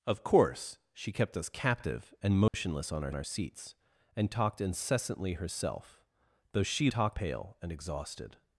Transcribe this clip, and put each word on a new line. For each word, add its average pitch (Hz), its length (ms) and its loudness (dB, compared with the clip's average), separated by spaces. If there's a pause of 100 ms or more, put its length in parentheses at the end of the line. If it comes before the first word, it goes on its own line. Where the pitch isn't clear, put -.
Of - 160 0
course, - 560 4 (140)
she - 180 -8
kept - 260 0
us 82 100 -4
captive - 640 -2 (100)
and 98 160 6
motionless 90 520 2
on 78 120 -2
our 69 120 -4
our 71 100 -4
seats, - 520 -8 (380)
and 107 160 0
talked 107 300 0
incessantly 95 760 -2
herself, - 720 -6 (460)
though 101 140 2
she 143 260 2
talked 113 300 0
pale 78 440 -4
and 87 120 -6
exhausted. 76 680 -8 (220)